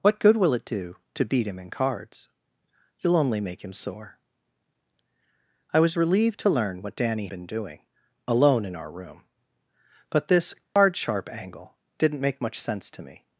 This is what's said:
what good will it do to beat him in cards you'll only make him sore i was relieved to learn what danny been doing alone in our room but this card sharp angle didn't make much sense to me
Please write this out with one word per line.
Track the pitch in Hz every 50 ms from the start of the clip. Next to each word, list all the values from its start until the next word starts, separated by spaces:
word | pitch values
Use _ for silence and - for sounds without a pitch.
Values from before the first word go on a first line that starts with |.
what | - 202 214 _
good | - 208 220
will | 226 196 160 127
it | 113 _
do | - 117 101 90 87 87 _ _ _ _
to | - 127
beat | 113 139 127 107
him | 107 92 92
in | 90 90
cards | - - 131 135 120 98 - _ - - - _ _ _ _ _ _ _ _ _ _ _ _ _ _ _
you'll | - 170 175
only | 165 143 131 113 104
make | 104 92 90 - -
him | 95 95
sore | - - - 92 104 107 101 - _ _ _ _ _ _ _ _ _ _ _ _ _ _ _ _ _ _ _ _ _ _ _ _ _ _ _ _ _ _ _ -
i | 160
was | 165 165 165
relieved | 165 170 165 180 208 226 226 208 -
to | - 208
learn | 160 127 110 98 92 90
what | 98 104 -
danny | - 120 117 113 107 104 90
been | 98 90 90
doing | 85 107 110 107 87 76 - _ _ _ _ _ _ _ _ _
alone | - 117 120 139 147 135 117 104
in | 95 90
our | 82 78 76
room | 80 90 92 78 73 - _ _ _ _ _ _ _ _ _ _ _ _ _ _ _ _ _ _
but | - 151 - -
this | 185 175 165 - -
card | _ _ _ _ 202 196 190 170
sharp | - - - 107 98 90 -
angle | - 110 95 92 92 85 92 - _ _ _ _ _ _
didn't | 151 156 151 135
make | 135 139 135 _
much | 123 110 - -
sense | - - 107 101 - -
to | - -
me | 82 67 69 - _ _ _